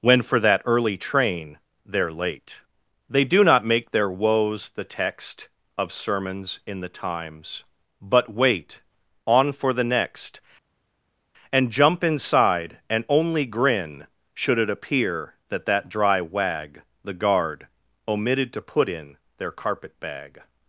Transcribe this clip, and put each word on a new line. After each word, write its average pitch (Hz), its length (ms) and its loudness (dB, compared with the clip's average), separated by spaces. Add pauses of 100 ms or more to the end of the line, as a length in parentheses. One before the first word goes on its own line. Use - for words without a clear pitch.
When 123 200 6
for 123 160 0
that 104 260 4
early 117 320 0
train 90 640 -4 (260)
they're 92 260 -2
late, 82 500 -8 (460)
They 135 160 2
do 165 200 2
not 135 200 6
make 117 280 0
their 104 180 2
woes 107 640 0
the 101 120 -8
text - 640 -8 (300)
Of 92 160 -4
sermons 95 720 -6
in 98 140 -8
the 90 100 -8
Times, 82 760 -10 (360)
but 120 260 4
wait 110 540 -2 (460)
On 131 240 6
for 131 220 -2
the 120 100 0
next; - 580 -4 (1120)
And 131 180 2
jump 151 320 4
inside, 117 760 0 (100)
and 113 180 0
only 160 380 0
grin 101 640 -2 (240)
Should 120 260 0
it 107 100 0
appear 98 680 -4 (120)
that 95 180 -6
that 101 220 0
dry 98 340 2
wag, 80 600 -4 (240)
The 98 80 -8
guard, 87 560 0 (360)
omitted 120 500 -2
to 107 60 -6
put 131 280 -2
in 76 280 -10 (220)
Their 90 140 -6
carpet - 480 -6
bag. 71 400 -12 (280)